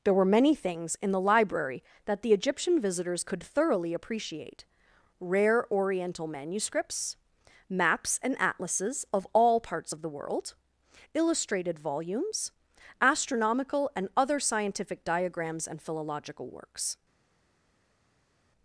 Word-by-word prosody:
There 200 - +5
were 190 0 +5
many 235 +11 +6
things 170 - -4
in 200 - -1
the 190 - +1
library 200 - +3 0.2
that 205 -1 -3
the 230 -3 +5
Egyptian 295 - +2
visitors 175 -2 -1
could 185 -3 -7
thoroughly 195 - +1
appreciate 170 -3 -8 0.5
rare 205 +6 +3
Oriental 185 -4 -1
manuscripts, 175 - -3 0.5
maps 180 -4 +3
and 255 -1 -2
atlases 185 - 0
of 195 -2 0
all 230 +1 +6
parts 170 -5 -6
of 165 -2 -9
the 165 - -6
world, 145 - -6 0.6
illustrated 210 - 0
volumes, 175 - -3 0.5
astronomical 265 +1 +3
and 190 +1 -3
other 280 +3 +3
scientific 205 -6 -1
diagrams 165 -2 -2
and 160 -2 -12
philological 150 -2 -8
works. - - -5
195 Hz, 115 wpm, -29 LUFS, 170-230 Hz, 0.6 s, many